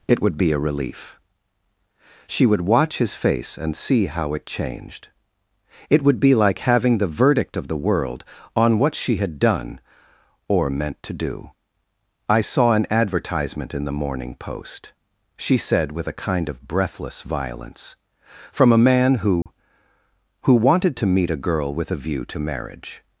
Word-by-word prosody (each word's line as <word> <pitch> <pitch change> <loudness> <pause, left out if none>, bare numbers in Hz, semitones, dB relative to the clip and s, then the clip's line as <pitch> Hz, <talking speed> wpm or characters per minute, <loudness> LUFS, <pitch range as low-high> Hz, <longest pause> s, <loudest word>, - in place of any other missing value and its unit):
It 120 - +3
would 100 -7 0
be 85 -1 +2
a 75 - 0
relief. 70 -2 -5 1.1
She - - +3
would 105 -5 +3
watch 120 - +3
his 120 -5 0
face - - -2
and 80 -1 -4
see 115 - +2
how 75 -2 -4
it 75 - -6
changed. - - -8 0.8
It 150 +2 +5
would 140 -2 +4
be 135 -1 +6
like 105 -5 +3
having 120 -1 +3
the 100 -2 0
verdict 130 - +2
of - - -5
the 80 - -3
world 65 -3 -2 0.3
on 115 -1 +4
what 150 +4 +2
she 120 -5 -1
had 85 -8 -4
done - - 0 0.7
or - - +1
meant 70 +1 -5
to - - -8
do. - - -7 0.8
"I 110 +2 +4
saw 120 +2 +3
an 110 0 +1
advertisement 105 -10 -2
in 70 0 -4
the 70 0 -4
Morning 65 -4 -6
Post," - - -11 0.5
she - - +2
said 75 -2 0
with 85 +2 -7
a - - -8
kind 90 -4 -2
of 70 -1 -11
breathless 95 +3 -4
violence, - - -7 0.6
"from 125 -2 +6
a 115 +2 +6
man 130 +1 +5
who 95 -6 -1 0.9
who 130 - +7
wanted 140 - +3
to 120 -2 -1
meet 95 -2 +2
a 80 - -1
girl 70 -1 -2
with 85 +1 -4
a - - 0
'view 70 -6 -5
to - - -8
marriage.'" 75 -3 -8
95 Hz, 170 wpm, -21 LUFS, 75-120 Hz, 1.1 s, who